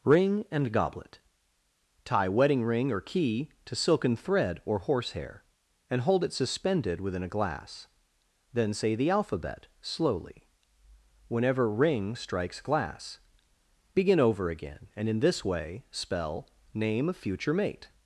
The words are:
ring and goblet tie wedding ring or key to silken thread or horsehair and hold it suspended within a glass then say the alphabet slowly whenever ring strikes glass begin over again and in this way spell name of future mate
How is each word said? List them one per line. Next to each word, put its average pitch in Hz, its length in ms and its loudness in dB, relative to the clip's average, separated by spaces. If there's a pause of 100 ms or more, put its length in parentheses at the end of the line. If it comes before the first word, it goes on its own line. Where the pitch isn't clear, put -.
ring 196 460 4
and 143 220 0
goblet 90 480 -2 (840)
tie 101 220 2
wedding 127 360 4
ring 117 280 0
or 98 100 -2
key 135 500 -2 (140)
to - 100 -10
silken 139 400 2
thread 131 500 -2
or 104 140 0
horsehair 113 640 -4 (480)
and 123 100 0
hold 180 220 2
it - 100 -4
suspended 123 680 -2
within 92 220 -4
a 90 60 -4
glass 95 580 -6 (680)
then 113 220 0
say 110 220 0
the 135 160 0
alphabet 104 560 -4 (120)
slowly - 680 -4 (800)
whenever 120 420 2
ring 110 460 2
strikes - 460 -6
glass - 580 -4 (760)
begin 190 260 6
over 101 300 4
again 73 460 -8
and 107 120 -2
in 110 120 0
this 165 260 2
way 87 460 -2
spell 85 580 -6 (240)
name 110 340 0
of 180 80 -4
future 104 380 -4
mate - 380 -4 (140)